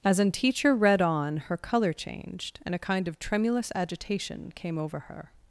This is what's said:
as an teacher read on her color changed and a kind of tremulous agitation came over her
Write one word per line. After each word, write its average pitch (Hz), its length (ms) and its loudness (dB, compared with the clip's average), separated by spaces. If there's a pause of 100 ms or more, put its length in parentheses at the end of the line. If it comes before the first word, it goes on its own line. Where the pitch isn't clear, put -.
as 190 160 6
an 202 120 6
teacher 262 440 2
read 202 260 6
on 156 360 2
her 170 200 -4
color 220 360 2
changed - 720 -10
and - 80 -4
a 175 60 -4
kind 190 280 -2
of 160 120 -8
tremulous 226 560 0
agitation - 800 -6
came 165 220 -6
over 156 240 -6
her - 300 -16 (200)